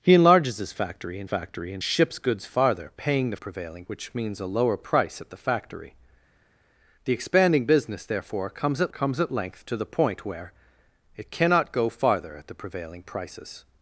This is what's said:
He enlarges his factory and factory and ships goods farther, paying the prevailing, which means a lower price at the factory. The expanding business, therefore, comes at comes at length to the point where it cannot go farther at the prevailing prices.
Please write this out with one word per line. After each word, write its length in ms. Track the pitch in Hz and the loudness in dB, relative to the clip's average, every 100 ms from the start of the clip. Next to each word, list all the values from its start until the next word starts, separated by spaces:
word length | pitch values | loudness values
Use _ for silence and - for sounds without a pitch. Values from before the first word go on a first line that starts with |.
He 140 | - | 8
enlarges 420 | 180 170 180 135 104 | 10 10 8 6 -6
his 140 | 95 | -8
factory 480 | - 95 85 90 95 | -4 -6 -6 -10 -10
and 100 | |
factory 500 | 98 98 85 - 87 | -6 -6 -6 -10 -8
and 100 | 98 | -6
ships 400 | - - 104 - | -4 2 0 0
goods 260 | 131 104 | -4 -4
farther, 460 | - 127 131 90 76 - | -4 0 2 0 -8 -6
paying 340 | 147 139 127 | -2 0 -2
the 60 | 101 | -4
prevailing, 480 | 101 92 85 87 90 | -8 -8 -8 -10 -12
which 280 | 104 - | -12 -8
means 260 | 123 110 98 | -6 -6 -6
a 60 | 92 | -4
lower 300 | 104 123 101 | 0 0 0
price 440 | - 147 90 - | 2 2 2 -6
at 80 | - | -16
the 80 | 92 | -6
factory. 600 | - 117 - 85 - - _ _ _ _ _ _ _ _ _ _ | -2 -2 -4 -16 -16 -20 _ _ _ _ _ _ _ _ _ _
The 80 | - | -2
expanding 520 | 120 - 185 185 156 | -2 2 4 6 4
business, 400 | 117 151 - 101 | 4 2 2 -10
therefore, 460 | - 104 - 104 95 | -4 -4 -4 -6 -6
comes 300 | - 147 139 | -4 -2 0
at 120 | 175 | -2
comes 320 | - 139 123 | 0 -2 0
at 120 | 170 | -2
length 320 | 123 92 - - | -2 -6 -10 -8
to 120 | 110 | -6
the 80 | 104 | -4
point 400 | - 139 95 104 | 0 0 0 -8
where 260 | 85 90 _ _ _ _ _ _ - | -8 -12 _ _ _ _ _ _ -16
it 140 | - | -14
cannot 420 | - 170 175 - | 0 2 2 2
go 160 | 127 117 | -2 -2
farther 480 | - 127 98 80 76 | 2 2 2 -2 -14
at 120 | - | -16
the 60 | |
prevailing 480 | - 95 90 82 87 | -14 -10 -8 -10 -12
prices. 600 | - 101 87 - - - _ _ | -10 -8 -8 -12 -16 -18 _ _